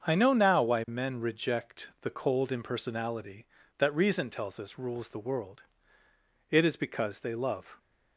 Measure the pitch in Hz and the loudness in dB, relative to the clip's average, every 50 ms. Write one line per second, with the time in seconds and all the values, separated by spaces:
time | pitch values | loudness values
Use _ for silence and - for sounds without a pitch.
0 | - - 160 185 233 269 269 233 202 196 185 156 120 113 120 113 113 117 117 123 | 0 2 2 4 4 4 6 6 6 6 6 6 4 4 2 2 0 -2 -4 -4
1 | 127 135 127 120 113 117 110 104 - 127 120 117 - _ - - - - _ _ | -4 -4 -4 -2 -4 -4 -4 -2 -2 0 0 0 -2 _ -12 -12 -12 -12 _ _
2 | - 117 - - - 143 131 131 135 127 131 120 113 - 123 113 - 127 113 113 | -8 -6 -6 0 0 0 2 2 0 0 -2 -6 -4 -4 -4 -4 -2 -4 -4 -4
3 | 113 117 117 113 101 101 95 104 - _ _ _ - _ _ - 139 147 147 151 | -4 -4 -6 -6 -8 -12 -16 -18 -20 _ _ _ -20 _ _ 0 0 2 4 2
4 | 190 208 185 - 143 117 - - 110 98 - - 104 98 - - 127 123 120 120 | 2 4 2 0 -2 -4 -6 -6 -6 -6 -6 -10 -10 -10 -10 -8 -6 -6 -6 -6
5 | 113 - - 110 104 123 135 123 101 92 101 - - _ _ _ _ _ _ _ | -8 -8 -10 -8 -6 -4 -4 -4 -6 -8 -14 -20 -20 _ _ _ _ _ _ _
6 | _ _ _ _ _ _ _ _ _ _ - 156 165 165 - - 147 - - - | _ _ _ _ _ _ _ _ _ _ 4 4 6 4 0 0 -6 -6 -2 -4
7 | 113 104 101 - - 117 113 117 131 131 107 92 - - - _ _ _ _ _ | -4 -4 -4 -6 -6 -6 -4 -2 -2 -2 -4 -4 -8 -18 -20 _ _ _ _ _
8 | _ _ _ | _ _ _